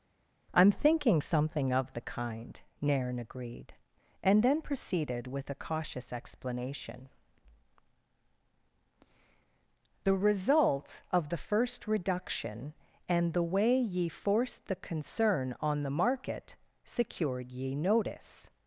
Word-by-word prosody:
"I'm 185 +3 +8
thinking 285 - +4
something 150 -4 +1
of 130 0 +1
the 120 - -6
kind," 120 -1 -7 0.2
Nairn 130 -4 0
agreed, 120 0 -9 0.5
and 200 +2 +6
then 280 +6 +4
proceeded 155 - -3
with 140 +2 -6
a 140 - -4
cautious 155 -5 -5
explanation: 125 +1 -6 2.9
"The 195 - +4
result 205 - +3
of 175 -5 +2
the 170 - -2
first 240 - -1
reduction 180 - -2 0.4
and 170 -1 +2
the 175 -1 +2
way 205 +9 +3
ye 180 -8 0
forced 210 +9 -1
the 190 - -1
concern 160 - -1
on 150 -1 0
the 140 - -2
market 245 - -1 0.3
secured 130 - -3
ye 130 +2 -4
notice. 205 +9 0
160 Hz, 110 wpm, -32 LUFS, 130-205 Hz, 2.9 s, I'm